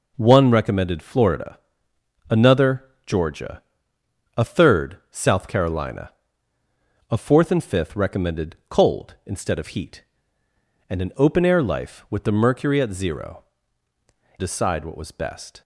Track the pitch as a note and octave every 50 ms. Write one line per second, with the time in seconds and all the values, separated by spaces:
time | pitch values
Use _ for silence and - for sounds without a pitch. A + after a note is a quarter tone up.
0 | _ _ _ - A2 A#2 B2+ C3+ C3+ B2+ A#2 A2+ G#2 - G#2 G2 F#2 F2+ F2+ D#2+
1 | - - - C3 A#2 F#2+ D#2 C2+ - - - _ _ _ _ _ _ _ _ _
2 | _ _ _ _ _ - A2+ A2 A#2 B2+ C3+ C3 C3+ C3 C3 B2+ - _ _ _
3 | _ - - F#2+ E2+ D#2 D2 - A#1+ - - - _ _ _ _ _ _ _ _
4 | _ _ _ _ _ _ _ - A#2 - - - E3+ D3 G#2 D#2+ C#2 C2+ - -
5 | _ _ _ - - C3+ G#2 F#2 - - - G#2 F2 E2 D#2+ D#2 D2 B1+ A1+ G1+
6 | - - _ _ _ _ _ _ _ _ _ _ _ _ _ _ _ _ _ _
7 | _ _ A#2 A2 - - D3 D#3 E3+ - F#3 E3+ - - - F2 D#2+ - - G2+
8 | G2 F#2 - G#2 F2+ E2+ E2 D#2+ D#2+ E2 - _ _ _ - - F#3 A2 C#2 -
9 | - - - _ _ - G2 - - - F#2+ D#2 D#2 - - G2+ D#2 - - -
10 | _ _ _ _ _ _ _ _ _ _ _ _ _ _ _ _ _ _ G2+ F2+
11 | F#2+ F2+ - - C3+ D#3 - F3+ F3 F3+ F3+ F3 C#3 F#2 D2+ B1+ C2 - - -
12 | - _ G#2 G2+ _ A#2 G#2 G#2 A2+ A#2+ C3 - - D3 C#3+ C#3+ C3+ G#2+ F#2 F2
13 | F#2+ F2 D2+ B1 - - - - _ _ _ _ _ _ _ _ _ _ _ _
14 | _ _ _ _ _ _ _ - F#2 F2 - - A2+ F#2+ F2 D2+ D2+ D#2+ - -
15 | E2 - - - D#2+ - - - - - _ - _